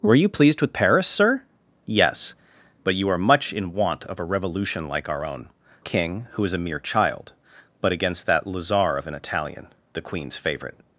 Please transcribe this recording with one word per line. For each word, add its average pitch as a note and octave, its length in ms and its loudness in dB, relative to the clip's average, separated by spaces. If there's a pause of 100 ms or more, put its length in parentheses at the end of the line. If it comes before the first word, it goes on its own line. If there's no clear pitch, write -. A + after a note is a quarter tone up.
"Were A2 120 8
you F3 140 6
pleased D3+ 320 4
with C#3+ 120 0
Paris, A#2 340 2
sir?" A#3+ 360 2 (420)
"Yes, F#2+ 480 2 (500)
but F#2+ 120 0
you F#2+ 140 0
are F2+ 100 0
much C3 340 2
in F#2 220 -6
want F#2 300 -2
of - 140 -10
a F2+ 40 -4
revolution F#2 640 -4
like C#2+ 200 -4
our D2 160 -4
own, C#2 260 -10 (300)
king, F#2 540 -4
who G#2 120 -2
is F2+ 80 0
a F2+ 60 -2
mere E2 200 -6
child, - 540 -2 (480)
but F#2+ 100 0
against F2+ 360 -2
that E2 200 2
lazar F#2 520 0
of C#2+ 80 -8
an D2+ 80 -8
Italian, D2 540 -8 (260)
the - 80 -8
queen's D2 340 -8
favorite." C#2 420 -8 (200)